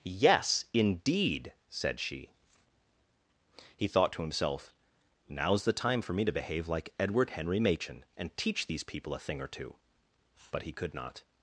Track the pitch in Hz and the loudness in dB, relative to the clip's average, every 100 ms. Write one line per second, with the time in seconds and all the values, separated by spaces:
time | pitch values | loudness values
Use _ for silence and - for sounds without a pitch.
0 | 95 92 143 190 - - - 117 107 90 | -6 4 6 6 4 -2 2 4 4 4
1 | - 185 185 71 - - _ - 69 62 | 0 2 0 -2 -6 -18 _ -4 -4 -4
2 | - 67 - _ _ _ _ _ _ _ | -6 -8 -14 _ _ _ _ _ _ _
3 | _ _ _ _ _ - - _ 104 92 | _ _ _ _ _ -20 -20 _ 2 4
4 | 90 - 80 - 80 69 - _ _ _ | 4 0 -6 0 0 -2 -8 _ _ _
5 | _ _ - 73 78 104 117 - 120 123 | _ _ -12 -2 2 4 2 0 0 -2
6 | 104 90 110 78 73 80 82 82 - - | 0 0 0 0 -2 -4 -2 -4 -4 -2
7 | 98 110 127 - 82 98 110 82 - 62 | 0 2 0 -2 0 2 4 2 -2 -12
8 | - - 90 - 220 214 - 78 - - | -18 -10 -8 -4 -4 -2 -4 -6 -6 -8
9 | 73 69 - 71 67 - 65 - _ _ | -6 -6 -6 -6 -8 -8 -12 -12 _ _
10 | _ _ _ _ - - - - 82 - | _ _ _ _ -8 -6 -6 -6 -6 -6
11 | 62 - _ _ | -10 -12 _ _